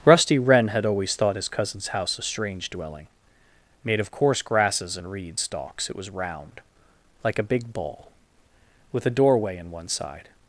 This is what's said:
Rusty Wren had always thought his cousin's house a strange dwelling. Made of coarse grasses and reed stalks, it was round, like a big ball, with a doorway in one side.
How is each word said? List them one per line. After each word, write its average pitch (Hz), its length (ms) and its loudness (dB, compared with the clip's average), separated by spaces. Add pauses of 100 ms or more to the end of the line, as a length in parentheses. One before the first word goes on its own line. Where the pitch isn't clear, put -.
Rusty 156 360 8
Wren 123 300 6
had 107 140 0
always 98 300 0
thought 101 220 2
his 95 120 -6
cousin's - 420 -4
house - 280 -4
a - 60 -10
strange 98 480 -6
dwelling. 78 340 -10 (800)
Made 110 140 2
of 104 100 -2
coarse 139 320 2
grasses 98 560 0
and 90 160 -10
reed 90 300 -8
stalks, - 500 -8
it - 80 -8
was 98 140 -10
round, 87 500 -8 (640)
like 110 160 0
a 113 40 -2
big 117 300 -2
ball, - 380 -8 (800)
with 120 140 -4
a 135 60 0
doorway 120 460 2
in 85 140 -12
one 82 160 -12
side. - 420 -8 (200)